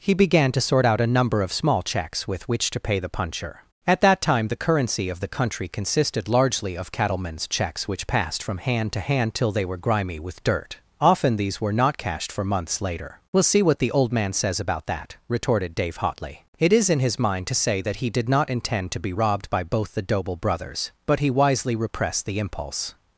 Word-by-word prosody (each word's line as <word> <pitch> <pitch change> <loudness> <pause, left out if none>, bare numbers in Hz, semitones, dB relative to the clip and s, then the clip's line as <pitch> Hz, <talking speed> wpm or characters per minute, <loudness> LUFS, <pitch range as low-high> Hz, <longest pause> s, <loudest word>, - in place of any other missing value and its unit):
He 195 -1 +3
began 170 -8 +5
to 135 - +1
sort 130 +1 +4
out 110 -3 +4
a 120 0 +2
number 120 -5 +3
of 95 - -4
small - - +2
checks - - -3
with 95 -3 -6
which 120 -1 +1
to 125 - -4
pay 105 -4 -1
the 90 -1 -7
puncher. - - -6 0.3
At 180 +1 +4
that 195 -2 +7
time 110 -4 +2
the 120 - -3
currency 120 - 0
of 90 -1 -7
the 100 - -4
country 110 -5 -3
consisted 110 - -1
largely 115 -5 +2
of 90 +1 -9
cattlemen's 95 -6 -2
checks - - -2
which - - -5
passed - - -1
from - - -5
hand 110 +2 -2
to - - -2
hand 120 -1 0
till 120 -4 +1
they 105 -1 -1
were 95 0 -6
grimy 95 -4 -1
with 90 0 -12
dirt. - - -1 0.2
Often 150 -6 +5
these 100 -4 -3
were 105 -2 -1
not 130 +6 +2
cashed - - -4
for 105 - -4
months 95 -4 -2
later. 90 -4 -7
"We'll 190 0 +4
see 205 +3 +6
what 155 -7 +4
the 125 -3 0
old 135 -4 +2
man 105 -5 0
says - - 0
about - - -4
that," - - -7
retorted 110 -7 -1
Dave 85 -2 -3
hotly. - - -6
It 165 +5 +4
is 220 -3 +6
in 165 -4 +3
his 125 -5 0
mind 95 -3 0
to 130 - -2
say 105 -6 +2
that 105 -2 -3
he 125 - -2
did 120 -1 -2
not 135 +3 +3
intend 110 -7 -3
to - - -6
be 95 - -4
robbed 100 0 0
by 90 - -1
both 105 +2 -3
the 110 - -2
Doble 95 -2 -2
brothers, - - -3
but 145 -2 +3
he 145 -1 +2
wisely 130 -2 +3
repressed 110 -1 -2
the 105 0 -4
impulse. 85 -6 -5
110 Hz, 225 wpm, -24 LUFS, 95-130 Hz, 0.3 s, that